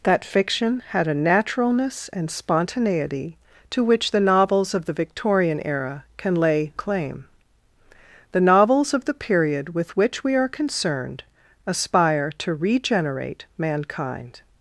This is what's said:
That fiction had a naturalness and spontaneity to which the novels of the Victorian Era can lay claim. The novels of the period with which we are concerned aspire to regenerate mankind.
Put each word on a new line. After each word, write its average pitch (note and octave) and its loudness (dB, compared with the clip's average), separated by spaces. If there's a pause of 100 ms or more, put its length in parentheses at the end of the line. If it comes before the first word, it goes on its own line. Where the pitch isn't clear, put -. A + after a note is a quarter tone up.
That - 2
fiction A3+ -2
had F3 0
a D#3 0
naturalness A#3+ 0
and E3 -6
spontaneity E3 -2 (320)
to B3+ -2
which A3+ 2
the G#3+ 2
novels F#3+ 4
of F#3 -2
the E3 -4
Victorian E3+ 0
Era C#3 -6 (120)
can F#3 0
lay D#3 2
claim. C#3+ -6 (1080)
The F#3 2
novels G#3+ 6
of C4 -2
the C#4+ -2
period D#3+ -2
with E3+ -4
which G#3 0
we C4 0
are C4 0
concerned C#3 -4 (440)
aspire D#3+ 2
to E3+ -4
regenerate D#3 -2 (120)
mankind. C#3+ -6 (200)